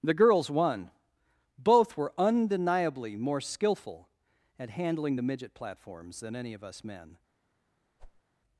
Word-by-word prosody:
the 160 - +2
girls 195 -5 +5
won. 145 - -1 0.7
Both 230 - +5
were 145 - -4
undeniably 180 - 0
more 140 +5 -3
skillful 140 - -4 0.5
at 125 -3 -11
handling 160 -5 -3
the 125 - -5
midget 130 0 -6
platforms 85 +1 -14
than 115 0 -10
any 120 -2 -9
of 105 0 -17
us - - -15
men. 90 -6 -16
140 Hz, 125 wpm, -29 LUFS, 110-180 Hz, 0.7 s, girls